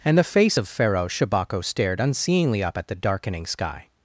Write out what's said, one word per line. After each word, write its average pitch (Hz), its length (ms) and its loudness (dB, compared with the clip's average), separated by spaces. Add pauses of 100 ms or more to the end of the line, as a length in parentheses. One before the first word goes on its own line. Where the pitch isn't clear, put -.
And 156 140 4
the 175 60 6
face 208 360 4
of 107 120 0
Pharaoh 95 400 0
Shabako 95 560 -2
stared 92 360 -2
unseeingly 139 640 0
up 90 160 -4
at 87 120 -8
the - 60 -6
darkening 92 520 -4
sky... - 400 -8 (200)